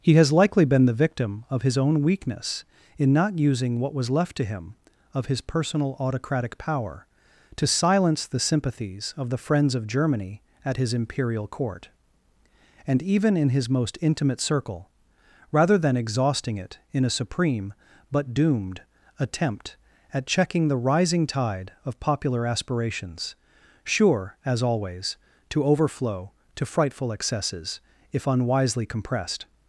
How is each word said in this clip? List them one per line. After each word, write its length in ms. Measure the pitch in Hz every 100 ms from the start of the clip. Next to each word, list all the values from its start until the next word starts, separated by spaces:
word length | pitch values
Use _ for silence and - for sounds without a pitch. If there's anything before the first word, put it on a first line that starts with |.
He 140 | -
has 160 | 160 147
likely 340 | 156 202 -
been 220 | 147 135 127
the 140 | 113
victim 440 | 160 - 113 104 -
of 100 | 131
his 160 | 131 123
own 240 | 135 156
weakness 640 | 147 190 - 107 - - - _ _ -
in 160 | 139
not 240 | 143 202 175
using 420 | 147 127 127 120
what 140 | 131
was 160 | 147 120
left 260 | 139 175 -
to 80 |
him 280 | 110 104 87 - _ _ _
of 140 | 135 127
his 140 | 131
personal 540 | - 165 156 156 139 131
autocratic 580 | 131 131 - 131 120 -
power 480 | - 147 104 69 - _ _ _ _ -
to 100 | 147
silence 580 | - 165 196 180 151 -
the 140 | 127
sympathies 760 | - 156 139 - 104 98 - -
of 100 | 123
the 100 | 123
friends 380 | - 147 147 123
of 100 | 107
Germany 560 | 127 160 120 92 107 _ _
at 140 | 139 123
his 160 | 127
Imperial 540 | 120 113 - 123 110 104
Court, 420 | - 127 92 - _ _ _ _ _ _ _ _ _ -
and 140 | 131
even 340 | 175 202 220 185
in 140 | 143
his 180 | 135 120
most 300 | 131 117 -
intimate 400 | 160 156 143 123
circle, 480 | - 147 - 87 - _ _ _ _ _ _
rather 260 | 147 170 208
than 200 | 156 127
exhausting 580 | 113 113 135 135 - 104
it 220 | 87 - _
in 100 | 139
a 60 | 127
supreme, 640 | - 120 - 175 117 98 - _ _ _
but 240 | 143 139
doomed, 460 | 120 160 123 95 92 _ _ _ -
attempt 580 | 139 - 156 101 - - _ _ _
at 120 | 135 131
checking 440 | - 180 175 156
the 80 | 131
rising 480 | 127 156 180 170 156
tide 460 | 139 120 95 92 -
of 160 | - -
popular 460 | - 143 143 120 120
aspirations 920 | 117 - 120 117 - 95 82 - - _ _ _ _
sure, 540 | - - 208 120 92 _ 135
as 160 | 120
always, 540 | 123 113 98 90 98 - _ _ _
to 140 | 156
overflow 680 | 139 151 156 - 123 95 95 _ _
to 100 | -
frightful 480 | 131 - 147 - 127
excesses, 680 | 104 - 110 - 90 78 - _ _ _
if 160 | 139 139
unwisely 580 | 127 120 135 131 123 110
compressed. 600 | 113 - 120 87 - - _